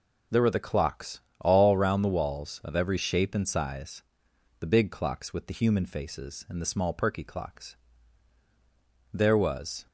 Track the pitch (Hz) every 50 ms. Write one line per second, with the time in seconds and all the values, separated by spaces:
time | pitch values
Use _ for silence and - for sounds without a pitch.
0 | _ _ _ _ _ _ 107 120 120 117 90 101 - - - 101 82 76 - _
1 | - - - - _ _ _ _ - 87 92 98 101 104 101 95 98 95 98 98
2 | 101 101 92 85 78 71 69 71 76 - - - - 78 76 87 90 92 95 90
3 | - - - 87 95 95 - 104 95 - - 85 73 67 69 69 69 - - -
4 | _ _ _ _ _ _ _ _ _ _ _ _ - 80 98 117 110 90 - -
5 | 85 71 64 - - - - 85 - - - - 113 113 107 98 90 - - 78
6 | 69 - - - 67 69 - - - - 90 85 82 - - 98 92 85 82 -
7 | - 107 - - 73 - - 90 - - _ - - - - _ _ _ _ _
8 | _ _ _ _ _ _ _ _ _ _ _ _ _ _ _ _ _ _ _ _
9 | _ _ - 95 107 107 110 107 95 78 69 65 76 - - - - _